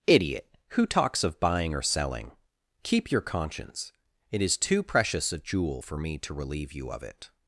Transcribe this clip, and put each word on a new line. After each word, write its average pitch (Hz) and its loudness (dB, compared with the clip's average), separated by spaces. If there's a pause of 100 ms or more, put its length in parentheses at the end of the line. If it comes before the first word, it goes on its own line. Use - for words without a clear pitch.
"Idiot! 92 6 (200)
Who 233 2
talks - 0
of 82 0
buying 85 2
or 67 -2
selling? 64 -2 (500)
Keep - 0
your 117 2
conscience. - -6 (400)
It 104 -2
is 92 2
too 196 2
precious 107 0
a 85 -6
jewel 78 -2
for - -10
me 78 -4
to - -10
relieve 71 -6
you 67 -8
of - -8
it." - -16 (160)